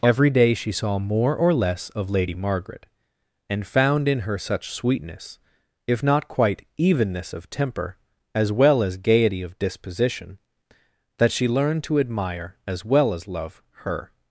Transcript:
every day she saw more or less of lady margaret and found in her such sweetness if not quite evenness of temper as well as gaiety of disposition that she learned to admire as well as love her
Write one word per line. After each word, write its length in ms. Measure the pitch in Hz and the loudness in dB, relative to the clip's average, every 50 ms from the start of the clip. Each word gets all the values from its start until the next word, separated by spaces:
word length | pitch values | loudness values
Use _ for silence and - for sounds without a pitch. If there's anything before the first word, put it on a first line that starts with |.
| - | 4
every 260 | 120 117 120 143 147 | 4 4 4 4 4
day 240 | 127 127 120 117 117 | 6 6 4 4 4
she 180 | - - 110 | 0 -4 -6
saw 260 | 98 - - 107 101 | -4 -4 -2 -2 -2
more 380 | 98 98 101 107 110 117 131 147 | -2 -2 0 0 2 2 0 0
or 180 | - 165 175 170 | 2 2 2 2
less 360 | 131 101 90 90 90 - - | 2 2 0 -2 -4 -8 -8
of 180 | - 107 98 95 | -6 -6 -4 0
lady 240 | 101 95 92 90 87 | 0 0 0 0 -4
margaret 540 | 90 95 101 98 90 87 - - - - _ _ _ _ _ _ _ _ _ _ _ _ _ | -4 -2 -2 -2 -2 -4 -8 -16 -16 -20 _ _ _ _ _ _ _ _ _ _ _ _ _
and 180 | 101 104 101 | -4 -4 -4
found 400 | - - 131 131 139 143 147 143 | 0 2 2 4 4 2 2 0
in 140 | 143 139 127 | 0 -2 -2
her 160 | 95 107 104 | -2 -4 -6
such 340 | 98 - - 104 90 - - | -6 -2 -4 -4 -4 -4 -8
sweetness 680 | - - - 123 131 - 76 82 82 - - - - _ _ _ _ _ _ _ _ _ _ | -10 -4 -2 0 -2 -2 -4 -12 -14 -14 -16 -20 -20 _ _ _ _ _ _ _ _ _ _
if 160 | - 120 113 | -2 -2 0
not 260 | 139 143 143 151 - | 2 2 2 0 0
quite 380 | _ - - 120 104 98 - _ _ _ | _ 0 2 2 2 2 -4 _ _ _
evenness 560 | - 165 185 180 131 113 98 90 90 87 - - | 0 2 2 2 2 0 -2 -2 -6 -8 -8 -12
of 160 | 87 90 _ | -12 -12 _
temper 480 | - - 143 131 - - 85 90 92 _ _ _ _ _ _ _ _ | -4 -4 -4 -4 -4 -6 -8 -8 -10 _ _ _ _ _ _ _ _
as 180 | 110 107 104 | 0 0 0
well 300 | 104 113 135 147 143 127 | 4 4 6 6 6 4
as 160 | 104 95 92 | 2 0 -2
gaiety 440 | 95 - 113 113 117 117 107 92 92 | -2 2 4 4 4 4 2 0 -2
of 180 | 90 90 90 _ | -6 -8 -6 _
disposition 800 | 98 95 - - - 98 87 107 120 123 - - 87 85 98 - _ _ _ _ _ _ _ _ _ _ _ _ _ _ _ | -4 -4 -4 -8 -14 -12 -2 -2 -2 -2 -2 -6 -12 -14 -18 -20 _ _ _ _ _ _ _ _ _ _ _ _ _ _ _
that 140 | - 117 113 | 2 2 2
she 160 | - - 123 | 2 0 -2
learned 360 | 117 117 131 143 147 160 160 - | 0 0 0 0 0 -2 -4 -4
to 160 | - 156 147 | -2 0 0
admire 580 | 135 120 113 107 95 90 87 87 90 98 - _ _ | 0 0 -4 -4 -4 -4 -6 -8 -10 -12 -14 _ _
as 180 | 101 95 87 - | -8 -8 -6 -2
well 300 | 107 127 147 143 117 90 | 2 2 4 4 2 -2
as 140 | 85 - | -4 -8
love 340 | 101 90 82 80 80 - - _ _ _ - - | -8 -6 -6 -6 -8 -12 -18 _ _ _ -10 -6
her 280 | 98 87 76 - - _ _ _ _ | -6 -6 -6 -8 -14 _ _ _ _